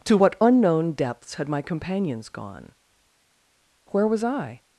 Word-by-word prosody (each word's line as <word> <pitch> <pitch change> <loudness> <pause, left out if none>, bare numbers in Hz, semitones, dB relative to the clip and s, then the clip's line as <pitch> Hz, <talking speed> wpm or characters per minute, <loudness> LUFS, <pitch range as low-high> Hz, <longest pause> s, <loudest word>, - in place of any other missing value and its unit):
To 220 - +5
what 195 -2 +5
unknown 180 -9 +5
depths 140 -6 -6
had 150 -3 -6
my 145 -1 -3
companions 165 - -5
gone? 100 -1 -15 1.1
Where 205 +1 +1
was 225 +1 -1
I? 235 - -5
175 Hz, 140 wpm, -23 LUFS, 145-215 Hz, 1.1 s, To